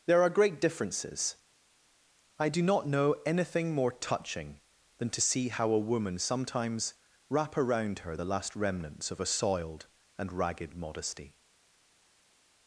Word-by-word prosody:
'There 175 +1 +8
are 180 - +7
great 200 -3 +4
differences. 165 +1 0 1.0
I 155 0 +3
do 175 +4 +1
not 190 -3 +3
know 140 +1 +3
anything 165 0 +1
more 130 -3 +3
touching 75 -11 -5 0.4
than 120 - -3
to - - -1
see 125 -2 +4
how 115 -1 +1
a 110 - +5
woman 105 -4 -1
sometimes 115 +1 -1 0.3
wrap 150 +3 0
around 115 - +1
her 85 -3 -8
the 85 - -5
last 95 +1 -2
remnants 90 -8 -3
of - - -8
a - - -2
soiled 80 -5 0 0.3
and 95 -2 -6
ragged 85 -4 -3
modesty. 80 -3 -7
115 Hz, 140 wpm, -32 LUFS, 90-150 Hz, 1.0 s, There